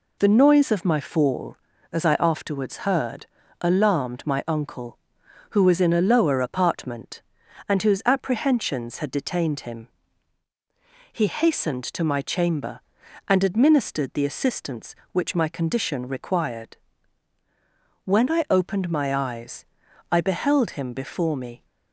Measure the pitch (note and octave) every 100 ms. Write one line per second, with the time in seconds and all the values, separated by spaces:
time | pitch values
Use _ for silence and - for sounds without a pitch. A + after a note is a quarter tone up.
0 | _ _ G3+ A3 C#4+ D4 C#4 G3 F3+ D3+
1 | - E3 C#3+ B2+ A#2 - _ _ _ E3
2 | D#3+ D3+ E3 D#3 - C#3 C3 - G3 F3
3 | A#2+ - - _ _ _ F3 F#3 G#3 E3
4 | B2 B2 - C#3 - D#3 D3 - A#2+ -
5 | _ _ _ - _ G#3 F#3 F3 F3 E3+
6 | F#3+ A#3+ E3 C3 B2+ - F3 - - A#2
7 | - - _ _ _ - - - A3 G3+
8 | - C4 - B3 C#4 A#3+ - C3 A#2 -
9 | C#3+ C#3+ - F3 E3 C#3+ - A#2 A2+ _
10 | _ _ _ _ _ _ _ _ _ _
11 | - - G#3 - E4 - E3+ B2+ - -
12 | D#3+ C#3+ - - F3 D#3 A#2+ A#2+ _ _
13 | - - - G3 F#3+ G3+ D4 D4+ - -
14 | C#3 D3 C#3+ - C4 - - A#2+ - -
15 | _ F#3 - E3+ D#3+ - E3 A#3 - C3
16 | B2+ C3 - F3+ D3 A2+ A2+ - _ _
17 | _ _ _ _ _ _ _ _ _ _
18 | - G3+ B3+ E4 - F#3+ F#3 G3+ F3+ D#3+
19 | C#3 C#3 C3 A#2 A#2+ - _ _ _ -
20 | _ E3+ F3+ F3 C#4 D4 A3 - B2+ B2
21 | C3 - E3 C#3+ B2 A#2+ _ _ _